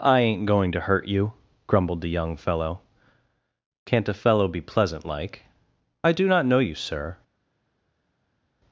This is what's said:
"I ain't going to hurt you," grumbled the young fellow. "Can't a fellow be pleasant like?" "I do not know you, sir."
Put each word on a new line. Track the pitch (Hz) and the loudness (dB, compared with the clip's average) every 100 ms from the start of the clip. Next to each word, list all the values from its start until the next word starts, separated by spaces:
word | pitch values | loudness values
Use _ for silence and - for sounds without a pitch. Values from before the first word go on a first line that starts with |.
"I | 139 127 | 4 4
ain't | 117 98 101 | 4 0 2
going | 101 92 | 2 2
to | 85 | -2
hurt | 80 95 - | 0 -2 0
you," | 98 104 - _ _ - | -2 -2 -6 _ _ 0
grumbled | 101 90 87 | 2 2 -4
the | 85 | -4
young | 85 82 | -4 -4
fellow. | 82 - 82 80 90 _ _ _ _ _ _ _ _ _ _ | -4 -4 -2 -4 -8 _ _ _ _ _ _ _ _ _ _
"Can't | - 117 104 | -2 0 0
a | |
fellow | 98 120 110 95 | 0 2 4 2
be | 85 | -2
pleasant | 78 - 95 78 | -4 0 0 -2
like?" | 80 73 90 - _ _ _ _ _ _ | -8 -8 -8 -12 _ _ _ _ _ _
"I | 165 | -2
do | 170 190 | 0 0
not | 180 | 2
know | 127 127 | 2 2
you, | 110 | 0
sir." | 78 - 76 78 87 _ _ _ _ _ _ _ _ _ _ _ _ _ _ _ | -6 -10 -8 -8 -12 _ _ _ _ _ _ _ _ _ _ _ _ _ _ _